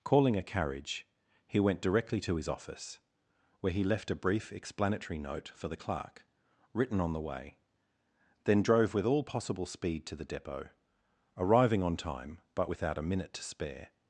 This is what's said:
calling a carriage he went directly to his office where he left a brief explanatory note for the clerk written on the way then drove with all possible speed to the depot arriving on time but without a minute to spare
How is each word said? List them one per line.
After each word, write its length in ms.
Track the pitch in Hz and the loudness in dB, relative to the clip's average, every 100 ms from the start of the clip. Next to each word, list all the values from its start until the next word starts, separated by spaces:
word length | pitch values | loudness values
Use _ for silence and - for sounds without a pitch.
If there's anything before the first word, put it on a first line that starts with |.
calling 320 | - 143 135 | 6 6 6
a 80 | 104 | 2
carriage 640 | - 98 76 69 69 - - _ _ _ _ | 0 -2 -2 -4 -8 -12 -12 _ _ _ _
he 120 | 104 | 2
went 220 | 98 92 | 2 2
directly 380 | 95 104 113 113 | 2 2 0 -4
to 140 | - | -2
his 120 | 82 80 | -2 -2
office 520 | 67 - - - - _ _ _ _ _ _ | -6 -8 -14 -14 -16 _ _ _ _ _ _
where 140 | 98 | -2
he 100 | 90 | 0
left 280 | 95 107 - | 0 0 -2
a 40 | |
brief 360 | 90 92 107 - | -2 0 0 -2
explanatory 680 | 101 - - 101 107 - 78 | -14 -12 0 0 0 -4 -6
note 320 | 71 76 - | -6 -8 -10
for 140 | - 78 | -10 -8
the 100 | |
clerk 500 | 80 - 80 - - _ _ _ _ _ | -6 -4 -6 -6 -18 _ _ _ _ _
written 280 | 104 127 98 | -2 0 2
on 120 | 85 | 0
the 80 | 80 | -2
way 360 | 78 65 69 _ _ _ _ _ _ _ _ _ | -4 -8 -12 _ _ _ _ _ _ _ _ _
then 180 | - 104 | 4 4
drove 320 | 98 113 107 | 6 6 6
with 100 | 104 | 2
all 180 | 101 147 | 2 0
possible 420 | 135 120 - 92 | 0 -6 -4 -4
speed 400 | 90 - 90 80 - | -4 -4 -4 -4 -6
to 80 | |
the 100 | 73 | -12
depot 440 | 73 - - 69 71 _ _ _ _ _ _ - | -8 -8 -8 -10 -10 _ _ _ _ _ _ -4
arriving 460 | 92 117 123 107 | 4 6 6 4
on 140 | 87 85 | 2 -2
time 440 | 85 65 69 82 _ | -4 -8 -10 -16 _
but 160 | - 90 | -4 -2
without 300 | 85 82 76 | -2 -2 -2
a 40 | |
minute 320 | 80 95 78 | -2 -2 -4
to 80 | - | -10
spare 480 | - - 76 67 - _ | -14 -8 -8 -8 -16 _